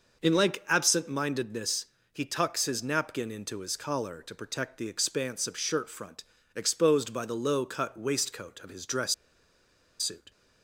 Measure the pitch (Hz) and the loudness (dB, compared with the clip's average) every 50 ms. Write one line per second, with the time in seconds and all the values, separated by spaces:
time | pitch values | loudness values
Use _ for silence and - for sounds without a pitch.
0 | _ _ _ _ - 165 160 180 202 190 185 - - - 165 175 175 - - 170 | _ _ _ _ 4 4 6 6 6 4 2 -2 0 2 2 4 6 4 4 4
1 | 160 147 139 139 143 147 139 131 123 107 110 117 107 - - - - _ _ _ | 0 0 -2 -2 0 0 0 -2 -2 -2 -4 -4 -2 -2 -2 -4 -4 _ _ _
2 | _ _ _ - 135 - - - 170 160 - - - 151 127 110 117 131 151 156 | _ _ _ -6 -6 -4 0 0 0 2 2 -2 0 0 -2 -2 -2 2 2 2
3 | 151 - - 135 117 110 110 107 101 - 113 101 92 92 - - - 147 147 135 | 0 0 -4 -4 -4 -4 -6 -8 -8 -6 -6 -6 -4 -6 -6 -6 -4 -4 -2 -2
4 | 113 95 85 80 - - 101 - 110 - - 135 131 - - - 117 107 98 - | -2 -4 -8 -10 -12 -14 -12 -12 -10 -8 -4 -4 -4 -6 -4 -8 -8 -6 -2 -2
5 | - - - 147 131 127 120 - - 110 95 - - - 160 147 120 - - - | -2 0 0 -2 -2 -2 -4 -4 -6 -6 -4 -4 -2 0 0 0 -2 -4 -12 -12
6 | 107 90 82 - - _ _ _ _ _ _ 120 - - - - 165 156 151 143 | -14 -12 -14 -18 -20 _ _ _ _ _ _ -2 -2 -2 2 6 8 8 8 6
7 | 120 110 110 120 117 110 117 113 120 143 147 135 127 127 - - 131 - - 113 | 4 0 -4 -6 -4 -2 -2 0 2 2 2 2 0 -2 -2 -2 -2 -2 -2 -4
8 | 110 135 143 123 - - - - 98 82 - - - 98 95 92 85 - 123 127 | -2 0 2 2 0 -2 -4 -12 -14 -14 -14 -16 -16 -14 -12 -12 -6 -2 -2 -2
9 | 120 101 - _ _ _ _ _ _ _ _ _ _ _ _ _ _ _ _ - | 0 0 -2 _ _ _ _ _ _ _ _ _ _ _ _ _ _ _ _ -4
10 | - - 87 - _ - _ _ _ _ _ _ | -4 -4 -4 -8 _ -20 _ _ _ _ _ _